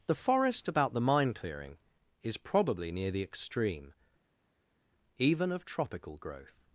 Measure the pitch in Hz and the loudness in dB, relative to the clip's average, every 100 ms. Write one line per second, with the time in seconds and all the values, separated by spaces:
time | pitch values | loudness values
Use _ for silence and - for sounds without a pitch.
0 | - 160 - 262 262 240 - 156 135 120 | -2 0 2 4 4 0 -2 2 2 2
1 | 123 143 135 107 90 73 69 - _ _ | 4 4 4 0 -6 -8 -10 -14 _ _
2 | _ _ 113 - - 196 175 90 85 90 | _ _ -6 -6 0 2 2 0 -2 -2
3 | 95 95 95 - - 123 110 78 69 - | -2 -2 -4 -8 -6 0 0 -2 -10 -20
4 | _ _ _ _ _ _ _ _ _ _ | _ _ _ _ _ _ _ _ _ _
5 | _ - 131 160 180 180 - - 139 90 | _ 0 2 2 0 -4 -6 -4 -4 -6
6 | 85 76 80 69 - _ _ | -12 -12 -12 -12 -16 _ _